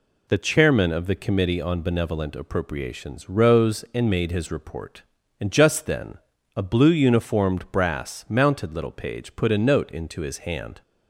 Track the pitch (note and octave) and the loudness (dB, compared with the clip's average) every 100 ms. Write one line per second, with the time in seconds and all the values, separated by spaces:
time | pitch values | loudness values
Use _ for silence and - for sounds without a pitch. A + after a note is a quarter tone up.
0 | _ _ _ G#2 - - D#3 B2 F2+ D#2+ | _ _ _ -2 2 4 6 6 4 0
1 | F2+ F#2 - F#2+ F2+ F2 D#2+ F2 E2+ F2 | -2 -4 0 0 0 0 -2 -2 -2 -2
2 | E2+ D#2+ D2+ C2 - F#2 D2+ D2 C2 - | -2 -4 -6 -8 -6 -6 -6 -8 -8 -10
3 | D2 C2 - F#2+ A#2 A#2 A2+ G#2+ - B2 | -12 -14 -6 2 6 6 4 -2 -6 -2
4 | A#2 F2+ F2 F2 D#2+ D#2 - B1 - - | 0 0 0 -4 -4 -8 -8 -12 -12 -18
5 | _ _ _ _ G2+ C#3+ D3+ - - C2 | _ _ _ _ -2 4 4 4 -6 -6
6 | G#1+ - _ _ _ - F#2 A#2 D3+ E3+ | -6 -16 _ _ _ -8 -2 4 4 6
7 | C3 A#2 - A2 G2 F#2 - G2 F2+ C#2 | 4 4 2 0 0 -2 -2 0 0 -2
8 | - - - A2 C#3+ C#3 E2 D#2+ C2+ - | -10 -16 -4 0 2 0 -6 -8 -10 -8
9 | C#2 A#1 - - A#2 G#2 A#2 C3+ - D#2+ | -10 -10 -14 -4 0 2 2 2 0 -8
10 | D#2+ - D2 - - D#2 A1+ - _ _ | -10 -8 -8 -8 -8 -8 -8 -16 _ _